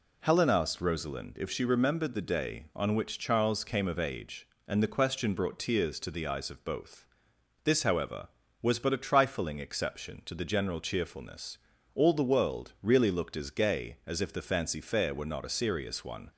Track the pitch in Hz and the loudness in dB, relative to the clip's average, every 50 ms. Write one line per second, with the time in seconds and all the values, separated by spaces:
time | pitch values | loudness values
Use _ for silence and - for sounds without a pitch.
0 | _ _ _ _ - 156 165 180 170 143 107 87 78 - - - 87 90 82 76 | _ _ _ _ 2 4 6 6 6 6 6 4 4 0 -4 0 0 0 2 0
1 | - 78 67 60 52 50 - - 87 90 - - 123 120 123 120 127 139 156 165 | -2 -6 -8 -8 -8 -10 -6 -6 -4 -4 -2 -2 2 2 4 4 4 2 2 0
2 | 160 151 - 107 87 - 90 78 67 57 55 55 76 - _ - 101 101 107 110 | -2 -2 -2 -4 -2 0 0 0 0 -2 -6 -8 -12 -14 _ -2 0 2 2 0
3 | 107 - - - - - 117 110 107 110 107 104 - - - 104 98 92 80 82 | 0 -2 -6 -8 -2 0 2 4 4 2 0 -2 -4 -2 -2 0 0 0 0 0
4 | 82 71 65 58 52 - - - - _ _ _ _ - 98 104 110 107 - - | 0 -2 -2 -6 -10 -12 -14 -16 -16 _ _ _ _ 0 2 2 2 2 2 2
5 | 135 131 - - - 107 95 104 92 - - - - - 117 107 87 78 71 - | 2 2 2 -2 -2 -2 0 0 -2 -2 -2 -6 -2 0 2 2 2 0 -2 -6
6 | - 92 78 85 78 73 69 69 67 - 73 - _ 80 76 - 50 - - - | -10 -8 -6 -4 -4 -4 -4 -4 -6 -8 -12 -8 _ -6 -6 -6 -8 -14 -20 -20
7 | - _ _ _ _ _ _ _ _ _ _ _ _ 151 156 - - 117 90 82 | -20 _ _ _ _ _ _ _ _ _ _ _ _ 0 0 2 2 2 2 2
8 | 71 60 55 50 50 - _ _ _ _ _ _ - 117 120 107 - 135 135 127 | 0 -4 -6 -10 -12 -14 _ _ _ _ _ _ 2 2 2 2 2 0 0 0
9 | - - 147 139 135 123 - - 92 78 73 73 71 - - - 90 71 - - | -2 4 6 6 6 4 0 -4 -4 -4 -4 -6 -8 -8 -4 -4 -4 -4 -4 -8
10 | - - 104 - - - 85 82 90 76 104 101 98 95 85 80 - - - 92 | -14 -14 -14 -14 -12 -12 -6 -6 -4 0 0 0 0 0 -4 -4 -4 -2 -2 -2
11 | 82 - - 76 62 50 50 50 - - - _ _ _ _ _ _ _ _ - | -2 -2 -6 -12 -12 -12 -14 -12 -12 -14 -14 _ _ _ _ _ _ _ _ 4
12 | 143 170 160 151 139 123 135 131 101 76 64 60 62 - - _ - 101 127 131 | 4 4 4 4 2 4 4 4 4 2 0 -4 -10 -12 -16 _ 2 4 6 6
13 | 120 101 90 87 80 - - 80 71 69 _ - 107 104 90 67 60 58 58 _ | 6 4 4 0 -2 -2 -6 -8 -8 -6 _ 0 0 0 0 -2 -4 -8 -12 _
14 | _ - 85 82 95 82 - 87 - - 95 87 82 - - 80 - - - 110 | _ -6 -2 -2 -4 -4 -4 -8 -4 -2 -2 -2 0 -2 -6 -8 -6 -2 0 0
15 | 92 76 69 69 73 78 78 69 69 - - - 120 110 92 78 64 57 - - | 2 0 -2 -4 -4 -4 -4 -6 -6 -6 -4 -2 0 0 0 -2 -4 -6 -10 -10
16 | - 64 60 52 50 - _ | -8 -10 -12 -10 -12 -18 _